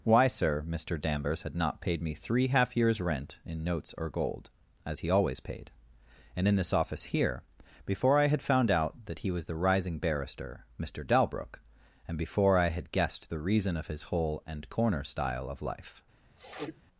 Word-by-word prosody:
Why, 115 +3 +8
sir, 75 - +3
Mister 85 +1 -2
Danvers 75 0 -2
had - - -7
not - - -1
paid 85 -1 -2
me 80 -2 -3
three 125 +3 +1
half 125 -1 +3
years' 115 -3 +3
rent 75 -6 -3
in 80 -1 -6
notes 85 -2 -3
or 80 - -3
gold, - - -4 0.3
as - - -5
he - - -1
always - - +3
paid, - - -11 0.7
and 90 +2 +1
in 100 - +5
this 95 -3 +1
office - - +1
here, - - 0 0.4
before 130 +8 +3
I 145 - +6
had 145 -1 +2
found 130 -5 +3
out 85 +6 0
that 85 -5 -8
he 95 - -3
was 90 -3 -3
the 85 - -6
rising 90 -1 +1
barrister, 75 -7 -4
Mister - - -4
Dalbrook, - - +1 0.5
and 85 - -5
before 95 +4 +3
I 90 -1 +4
had 85 +1 -7
guessed - - -1
the 80 - -5
reason 95 +1 +1
of 80 - -7
his 75 -1 -5
hole 80 -3 -2
and 75 -2 -9
corner 110 -11 +1
style 65 -3 -3
of 70 - -11
life." - - -8
85 Hz, 185 wpm, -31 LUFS, 80-105 Hz, 0.7 s, Why